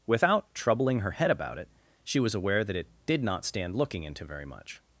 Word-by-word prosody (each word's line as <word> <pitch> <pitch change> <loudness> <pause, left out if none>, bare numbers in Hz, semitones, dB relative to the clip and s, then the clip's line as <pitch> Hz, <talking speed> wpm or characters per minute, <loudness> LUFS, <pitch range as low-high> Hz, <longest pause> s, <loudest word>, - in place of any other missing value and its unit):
Without 190 - +4
"troubling 125 +2 +2
her 100 -3 -2
head - - +2
about - - -2
it," - - -11 0.3
she 140 - +1
was 115 -4 +1
aware 100 +2 +2
that 100 -3 -5
it 85 - -4 0.2
"did 155 -3 +1
not 95 -5 -2
stand 90 +1 -3
looking 115 - -1
into 75 +1 -11
very 75 -1 -11
much." 65 -2 -14
105 Hz, 215 wpm, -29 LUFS, 90-125 Hz, 0.3 s, Without